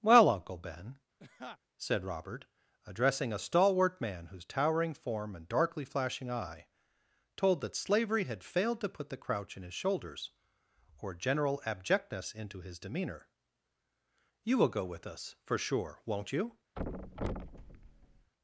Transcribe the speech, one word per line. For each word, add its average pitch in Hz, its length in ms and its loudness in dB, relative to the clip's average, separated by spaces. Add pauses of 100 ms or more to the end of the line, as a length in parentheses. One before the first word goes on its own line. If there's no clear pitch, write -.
"Well, 220 260 10
Uncle 92 280 -2
Ben," 87 400 -10 (800)
said 101 280 -2
Robert, 95 400 -8 (420)
addressing 117 460 2
a 101 60 -2
stalwart 185 600 4
man 90 280 -4
whose 90 180 -14
towering 160 480 0
form 107 420 -4
and 80 140 -14
darkly 151 340 2
flashing 131 480 -4
eye 85 380 -6 (680)
told 185 240 4
that 117 160 -4
slavery 214 480 0
had 120 200 -4
failed 226 360 0
to 202 100 -4
put - 200 -10
the 131 80 -6
crouch - 400 -4
in 95 60 -10
his 90 100 -10
shoulders - 580 -4 (680)
or 98 140 -6
general 139 520 0
abjectness 107 680 -2
into 107 280 -10
his 87 180 -10
demeanor, 117 500 -6 (1120)
"you 247 140 2
will 165 120 6
go 98 160 -2
with 87 200 -10
us, - 300 -12 (100)
for 117 120 2
sure, 98 480 -2
won't 101 260 -4
you?" 208 260 -2 (1900)